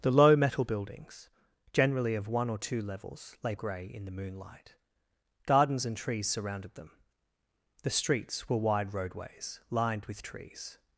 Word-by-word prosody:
The 130 - +3
low 145 +3 +10
metal 140 -3 +2
buildings, 100 -3 -8 0.4
generally 130 -4 +3
of 105 -1 -5
one 120 +1 -1
or 110 - -3
two 115 +3 -3
levels, 100 -2 -11
lay 115 -4 -2
grey 100 -4 -7
in 105 0 -12
the 95 - -10
moonlight. 95 0 -12 0.7
Gardens 135 -2 +5
and 115 -2 -4
trees 105 -2 -3
surrounded 100 -2 -4
them. - - -16 0.9
The - - -1
streets - - 0
were 125 - +2
wide 105 -2 0
roadways, 95 -2 -8
lined 115 -3 -1
with 105 -1 -11
trees. - - -12
110 Hz, 155 wpm, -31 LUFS, 100-125 Hz, 0.9 s, low